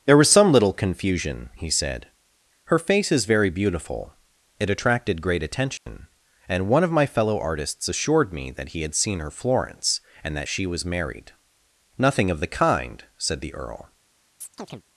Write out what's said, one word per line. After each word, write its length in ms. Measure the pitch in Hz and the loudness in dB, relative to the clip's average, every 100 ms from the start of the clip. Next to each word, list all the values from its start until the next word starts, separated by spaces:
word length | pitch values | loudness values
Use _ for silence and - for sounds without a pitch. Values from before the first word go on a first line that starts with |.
"There 120 | - 147 | 8 8
was 120 | 151 | 8
some 220 | 202 208 | 8 8
little 220 | 131 101 | 8 6
confusion," 760 | - 98 85 98 90 76 62 60 | 2 -4 -2 -2 -2 -4 -8 -12
he 140 | - 80 | -10 -4
said. 380 | - 73 62 - _ _ _ _ _ | -2 -2 -6 -12 _ _ _ _ _
"Her 140 | - 165 | -2 0
face 320 | - 202 - | 2 0 2
is 140 | 147 | 0
very 260 | 101 110 98 | 4 4 2
beautiful; 640 | 85 101 85 - 60 50 _ _ _ _ _ | 2 -2 -2 -6 -10 -10 _ _ _ _ _
it 80 | 101 | -4
attracted 540 | 101 123 120 - 82 | 0 0 0 -2 -2
great 220 | 90 87 | -2 -2
attention, 640 | 76 - 135 - 113 - - _ _ _ - | -2 -4 -6 -6 -14 -18 -20 _ _ _ -6
and 180 | 92 95 | -4 2
one 160 | 139 | 2
of 80 | 180 | 4
my 140 | 160 | 2
fellow 340 | 139 - 110 104 | 0 0 0 -2
artists 480 | 80 78 71 - - | -4 -4 -6 -6 -6
assured 460 | 87 - 160 117 | -4 0 2 0
me 160 | 80 65 | -4 -10
that 200 | 64 69 | -10 -10
he 120 | 82 | -8
had 140 | 78 | -4
seen 240 | - 110 92 | -2 -2 -4
her 120 | 76 | -8
Florence, 680 | - 123 123 60 - - - _ - | -6 -2 -2 -2 -6 -4 -4 _ -12
and 120 | 78 | -8
that 140 | 76 67 | -6 -6
she 180 | - | -4
was 200 | 95 85 | -4 -4
married." 480 | 87 87 73 - - _ _ _ _ _ _ - | -4 -4 -4 -8 -18 _ _ _ _ _ _ 0
"Nothing 340 | 135 135 95 | 0 2 0
of 80 | 80 | 0
the 80 | 82 | -4
kind!" 560 | - 165 92 62 53 - _ | 0 2 2 -4 -14 -20 _
said 240 | - 76 | -6 -6
the 120 | 76 | -6
earl. 380 | 71 62 52 - _ _ _ _ _ - - 254 104 _ | -10 -10 -12 -18 _ _ _ _ _ -20 -16 -16 -16 _